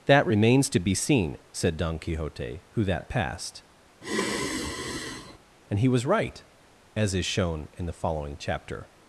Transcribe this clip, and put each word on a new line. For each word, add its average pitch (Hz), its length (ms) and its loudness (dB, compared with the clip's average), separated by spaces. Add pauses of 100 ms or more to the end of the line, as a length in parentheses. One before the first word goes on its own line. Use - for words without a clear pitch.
"That 139 200 6
remains 117 460 6
to 117 80 4
be 92 160 2
seen," 90 420 2 (140)
said 85 260 0
Don 82 220 -2
Quixote, 78 720 -6
who 117 140 -2
that 92 220 -2
passed; - 540 -6 (2000)
and 107 100 0
he 127 80 4
was 123 180 2
right, 190 380 -2 (540)
as 104 180 0
is 90 100 0
shown 82 500 -2
in 90 100 -6
the 82 80 -6
following 73 440 -4
chapter. - 540 -8 (180)